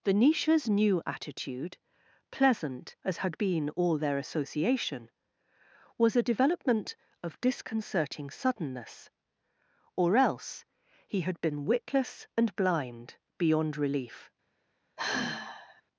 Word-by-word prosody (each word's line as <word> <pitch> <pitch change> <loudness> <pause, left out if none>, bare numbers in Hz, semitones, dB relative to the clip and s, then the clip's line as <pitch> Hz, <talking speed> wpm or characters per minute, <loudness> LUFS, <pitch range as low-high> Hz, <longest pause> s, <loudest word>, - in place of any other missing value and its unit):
Venetia's 285 +8 +4
new 205 -4 +4
attitude, 140 +3 -6 0.5
pleasant 190 - +1
as 185 -3 -1
had 185 -5 -3
been 175 -8 0
all 170 -1 +1
their 145 -2 0
association, 150 - -1 0.9
was 230 +1 +4
a 240 - +6
development 245 - +1 0.3
of 170 -2 -8
disconcerting 200 - -2
suddenness; 155 - -4 0.9
or 180 +3 +4
else 265 +1 +2 0.4
he 195 -3 -2
had 175 +1 -4
been 145 -3 -2
witless 250 +4 0
and 230 -2 +2
blind 135 - -1 0.2
beyond 155 -3 +2
relief. 140 -4 -3
175 Hz, 100 wpm, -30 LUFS, 145-230 Hz, 0.9 s, a